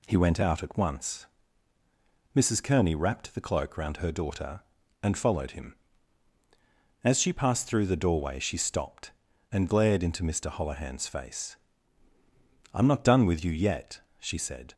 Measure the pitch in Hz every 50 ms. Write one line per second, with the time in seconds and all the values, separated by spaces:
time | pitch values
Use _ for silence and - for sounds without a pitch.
0 | _ - 110 90 87 87 82 - 98 90 80 - - - - - 98 80 69 69
1 | - - - - - _ _ _ _ _ _ _ _ _ _ _ _ _ _ _
2 | _ _ _ _ _ _ _ 139 123 - 117 - - - 139 131 104 85 80 76
3 | 80 98 117 - - - - - - - 98 78 69 - - - 78 76 76 -
4 | 90 85 78 - 82 73 - - 73 69 73 92 _ _ _ _ _ _ _ _
5 | - 101 95 - - 123 101 76 67 - - - - - - _ _ _ _ _
6 | _ _ _ _ _ _ _ _ _ _ _ _ _ _ _ _ _ _ _ _
7 | - 123 131 - - 185 175 - 143 127 123 - - - 117 110 104 92 92 80
8 | 95 90 85 78 71 69 67 65 - - - 87 - - - 80 69 - _ -
9 | - - _ _ _ _ _ _ _ _ - 98 95 85 107 104 107 107 101 92
10 | 87 85 82 - 87 80 80 - - 76 - - 82 76 71 69 78 65 65 64
11 | - - - 69 64 60 - - - - - _ _ _ _ _ _ _ _ _
12 | _ _ _ _ _ _ _ _ _ _ _ _ _ - - - 113 139 143 135
13 | - 123 123 131 117 90 85 78 85 87 80 80 98 104 85 65 - _ - -
14 | _ _ _ _ - - - 80 - - 67 62 62 - -